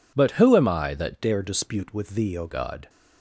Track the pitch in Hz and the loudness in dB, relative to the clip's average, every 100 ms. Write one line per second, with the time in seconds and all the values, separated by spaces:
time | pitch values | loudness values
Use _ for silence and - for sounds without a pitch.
0 | _ 139 135 - 247 226 113 82 71 71 | _ 2 2 6 6 6 4 0 -4 -4
1 | 71 - 113 101 95 95 - 107 90 104 | -8 -4 -2 -2 -4 -6 -6 -8 -6 -8
2 | 101 98 107 87 82 65 62 71 - _ | -6 -4 -4 -4 -8 -6 -8 -10 -18 _
3 | _ _ | _ _